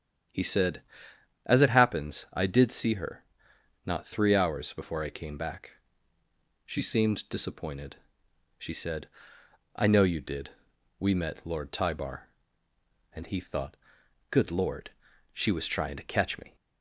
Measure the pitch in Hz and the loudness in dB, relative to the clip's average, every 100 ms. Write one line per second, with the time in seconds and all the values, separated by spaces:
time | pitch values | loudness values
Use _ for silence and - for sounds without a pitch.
0 | _ _ _ - 92 101 90 - _ - | _ _ _ -4 0 2 0 -2 _ -20
1 | - - _ _ - 127 139 123 123 82 | -20 -20 _ _ 2 4 6 6 4 2
2 | 73 - - - 95 113 123 - 113 98 | -6 -10 -8 -2 2 4 4 2 -2 -2
3 | 82 - _ _ _ _ _ _ 92 82 | -6 -10 _ _ _ _ _ _ -4 -4
4 | - - 104 101 90 73 - - - 80 | -4 2 4 4 4 -2 -8 -10 -8 -6
5 | 76 - 76 73 80 - - _ _ _ | -6 -6 -10 -6 -8 -8 -18 _ _ _
6 | _ _ _ _ _ _ - 98 95 113 | _ _ _ _ _ _ -8 -4 0 2
7 | 110 104 - - - - 80 71 69 - | 2 0 -4 -4 -4 -6 -10 -8 -12 -16
8 | _ _ _ _ _ _ - 82 85 78 | _ _ _ _ _ _ -8 -6 -4 -6
9 | - - - - - _ _ - 104 104 | -8 -20 -20 -20 -20 _ _ 0 6 8
10 | 95 82 71 69 69 - _ _ _ _ | 6 2 -4 -8 -8 -16 _ _ _ _
11 | 98 92 80 76 82 80 73 - 90 78 | 0 0 -2 -6 -6 -6 -6 -2 -2 -2
12 | 67 65 - _ _ _ _ _ _ _ | -6 -8 -16 _ _ _ _ _ _ _
13 | _ 78 80 92 - 71 69 _ _ _ | _ -14 -6 -8 -4 -6 -6 _ _ _
14 | _ _ _ 135 - 87 87 67 - _ | _ _ _ 0 2 0 -2 -4 -14 _
15 | _ _ _ - - 85 - - 73 73 | _ _ _ -4 0 0 -2 -2 -2 -6
16 | - 107 92 - - _ _ _ | -2 -2 0 -4 -12 _ _ _